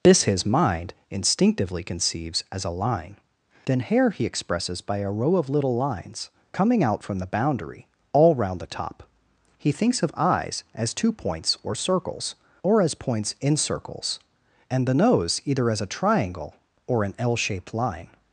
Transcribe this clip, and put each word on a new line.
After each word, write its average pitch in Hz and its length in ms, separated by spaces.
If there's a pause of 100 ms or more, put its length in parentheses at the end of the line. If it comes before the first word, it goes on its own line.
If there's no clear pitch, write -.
This 180 200
his 101 240
mind 101 480 (160)
instinctively 98 720
conceives 82 680
as 95 100
a 95 60
line. 95 480 (480)
Then, 127 160
hair 240 300
he 123 140
expresses 90 560
by 101 180
a 101 120
row 120 240
of 147 140
little 135 260
lines 117 540 (240)
coming 220 300
out 107 200
from 98 160
the 90 80
boundary, 101 600 (260)
all 160 200
round 92 280
the - 60
top. - 360 (540)
He 147 160
thinks 240 280
of 160 140
eyes 107 480 (100)
as 113 200
two - 180
points 85 520
or 98 120
circles, - 600 (280)
or 214 180
as 165 140
points 110 460
in 143 160
circles, - 600 (520)
and 127 160
the 127 60
nose 135 520
either 135 240
as 107 120
a 101 40
triangle 92 680 (320)
or 117 160
an 98 160
L 120 160
shaped - 380
line. 104 360 (240)